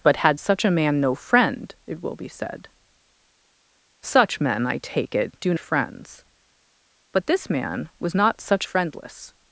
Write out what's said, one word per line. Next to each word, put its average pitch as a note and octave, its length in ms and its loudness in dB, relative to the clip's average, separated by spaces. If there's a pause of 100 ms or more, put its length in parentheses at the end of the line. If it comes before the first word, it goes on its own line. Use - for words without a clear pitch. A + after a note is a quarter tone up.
But D3 140 6
had D3+ 220 4
such - 260 0
a G#3 60 4
man D3+ 300 2
no C3+ 140 2
friend? - 600 0 (120)
it E3+ 160 -10
will - 140 -8
be - 120 -12
said. - 400 -10 (1300)
Such - 380 2
men, A#2+ 260 0
I B2 120 -2
take - 360 -4
it, - 260 -2
do F3 140 0
friends. - 720 -6 (880)
But F#3+ 140 0
this F#4 240 -2
man A#2 480 -4
was F3 160 -4
not G3+ 260 2
such - 260 0
friendless. - 720 -6 (180)